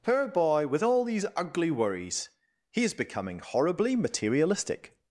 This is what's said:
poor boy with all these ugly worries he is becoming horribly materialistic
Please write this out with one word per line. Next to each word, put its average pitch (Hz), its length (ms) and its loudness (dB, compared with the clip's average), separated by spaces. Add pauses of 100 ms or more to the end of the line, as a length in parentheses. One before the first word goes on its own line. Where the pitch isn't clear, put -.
poor 262 240 2
boy 160 380 2
with 143 160 0
all 247 220 4
these 220 320 -2
ugly 170 340 0
worries 98 600 -2 (420)
he 240 120 0
is 202 100 0
becoming 95 460 -4
horribly 175 560 0
materialistic 156 1000 0 (120)